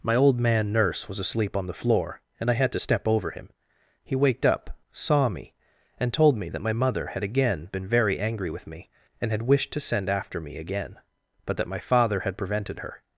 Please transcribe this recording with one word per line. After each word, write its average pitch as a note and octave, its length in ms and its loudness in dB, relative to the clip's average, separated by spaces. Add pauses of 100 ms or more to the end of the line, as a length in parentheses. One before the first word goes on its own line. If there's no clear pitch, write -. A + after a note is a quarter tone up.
My A2+ 120 0
old C3 240 4
man A2 340 0
nurse G#2 340 0
was B2+ 120 -8
asleep A2+ 360 -2
on F#2+ 120 -2
the F2+ 80 -8
floor, G2+ 460 0 (180)
and A#2 100 0
I A#2+ 40 2
had B2 180 0
to F#2+ 80 -2
step - 280 0
over G#2 260 2
him; - 180 -12 (560)
he C3+ 100 -4
waked C3 300 2
up, - 260 2 (220)
saw C#3+ 340 2
me, E2+ 280 -6 (440)
and B2 140 -2
told D3+ 240 6
me F#2 140 -4
that D2 100 -4
my A2 100 -2
mother A2+ 360 0
had G2+ 180 -4
again G#2 480 0
been F#2+ 120 -4
very G#2 320 2
angry G2+ 320 -4
with D#2 160 -6
me, D#2+ 240 -12 (320)
and A2 120 0
had A2 100 -2
wished C3+ 300 4
to D3+ 80 -4
send G2 280 -2
after F#2+ 300 -2
me D2 180 -8
again, E2 420 -6 (460)
but F#2+ 120 -2
that - 100 -2
my F#2+ 120 -6
father A2+ 420 2
had F#2+ 160 -4
prevented G2+ 420 -4
her. - 240 -12 (160)